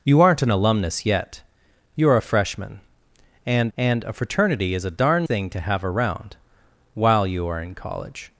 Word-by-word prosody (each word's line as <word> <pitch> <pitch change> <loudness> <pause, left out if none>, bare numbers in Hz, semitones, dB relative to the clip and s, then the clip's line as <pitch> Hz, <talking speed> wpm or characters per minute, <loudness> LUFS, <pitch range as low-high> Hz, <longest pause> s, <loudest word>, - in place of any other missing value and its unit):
You 140 +2 +5
aren't 175 -4 +7
an 135 - +2
alumnus 100 -4 +1
yet; - - -2 0.5
you're 150 -5 +5
a 110 - +3
freshman, 100 -7 -2 0.7
and 120 -2 0
and 120 -2 0
a 110 - -7
fraternity 120 - -1
is 90 - -5
a 95 - -5
darn 160 - +2
thing 105 - -3
to 95 - -8
have 95 +2 -3
around 110 +1 -3 0.6
while 110 -2 +3
you 90 -1 -4
are 85 -1 -5
in 90 +3 -12
college. - - -11
110 Hz, 170 wpm, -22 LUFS, 95-125 Hz, 0.7 s, aren't